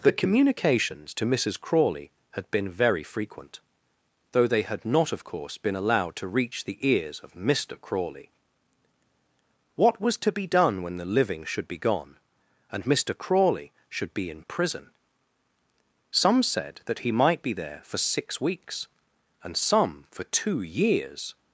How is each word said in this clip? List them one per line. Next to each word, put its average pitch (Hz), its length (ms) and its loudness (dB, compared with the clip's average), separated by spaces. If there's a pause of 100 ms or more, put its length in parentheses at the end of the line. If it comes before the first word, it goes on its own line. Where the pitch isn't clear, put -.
The - 80 8
communications 180 1040 2
to - 120 -2
Missus 117 320 0
Crawley 92 520 0 (200)
had - 200 -10
been 98 200 -2
very 92 340 2
frequent, 104 560 -10 (720)
though 120 160 4
they 110 140 2
had 104 240 -6
not 151 260 2
of 104 120 -8
course 73 340 -10
been 98 180 -2
allowed 95 400 0
to 95 120 -8
reach 117 360 -4
the 101 160 -8
ears 90 420 0
of - 140 -20
Mister 113 400 -2
Crawley. 82 540 -6 (1500)
What 226 240 4
was 220 180 0
to 208 140 2
be 196 140 -6
done 147 360 4
when 87 140 -4
the 87 80 -6
living 95 400 0
should - 240 -6
be 90 80 -6
gone 80 400 -2 (560)
and 98 140 -6
Mister 131 260 0
Crawley 156 600 0 (180)
should - 240 -8
be 92 160 -4
in 78 140 -14
prison? 165 420 -4 (1200)
Some 240 320 4
said - 440 -4
that 113 140 -4
he 120 120 0
might 143 300 4
be 127 100 -4
there 78 320 -8
for - 140 -8
six - 420 -4
weeks, - 480 -6 (560)
and 87 100 -10
some 90 560 0
for - 140 -10
two 117 380 -2
years. 87 720 -2 (200)